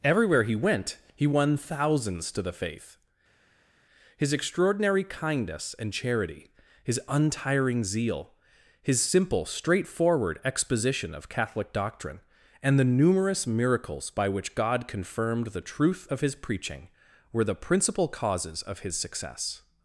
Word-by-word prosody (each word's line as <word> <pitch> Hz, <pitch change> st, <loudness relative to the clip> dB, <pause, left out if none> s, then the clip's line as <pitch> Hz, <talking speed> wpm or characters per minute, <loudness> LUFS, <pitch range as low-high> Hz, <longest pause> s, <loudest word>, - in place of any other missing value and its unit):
Everywhere 165 Hz, -, +6 dB
he 110 Hz, +1 st, -1 dB
went 100 Hz, -2 st, 0 dB, 0.2 s
he 145 Hz, -, +2 dB
won 145 Hz, 0 st, +4 dB
thousands 140 Hz, -, -1 dB
to -, -, -3 dB
the -, -, -5 dB
faith. -, -, -9 dB, 1.2 s
His 150 Hz, -1 st, +1 dB
extraordinary 195 Hz, +6 st, +2 dB
kindness 135 Hz, -, -4 dB
and 105 Hz, -3 st, -6 dB
charity, 120 Hz, +1 st, -2 dB, 0.4 s
his 125 Hz, +2 st, 0 dB
untiring 135 Hz, -4 st, +2 dB
zeal, 110 Hz, +3 st, -2 dB, 0.5 s
his 130 Hz, -3 st, +3 dB
simple 185 Hz, +7 st, +3 dB
straightforward 170 Hz, -2 st, +1 dB
exposition 130 Hz, 0 st, 0 dB
of -, -, -13 dB
Catholic -, -, -3 dB
doctrine, -, -, -5 dB, 0.4 s
and 135 Hz, +1 st, +5 dB
the 125 Hz, -2 st, +5 dB
numerous 190 Hz, +7 st, +5 dB
miracles 120 Hz, +1 st, 0 dB
by 100 Hz, -1 st, 0 dB
which 100 Hz, 0 st, -4 dB
God 125 Hz, -1 st, 0 dB
confirmed 115 Hz, +3 st, -3 dB
the 110 Hz, -, -7 dB
truth 180 Hz, +4 st, 0 dB
of 135 Hz, -, -3 dB
his 140 Hz, -2 st, +1 dB
preaching, 95 Hz, -, -7 dB, 0.4 s
were 115 Hz, -1 st, +2 dB
the -, -, -1 dB
principal 185 Hz, 0 st, +2 dB
causes 85 Hz, -, -3 dB
of -, -, -10 dB
his -, -, -5 dB
success. -, -, -4 dB
135 Hz, 135 wpm, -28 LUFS, 115-155 Hz, 1.2 s, Everywhere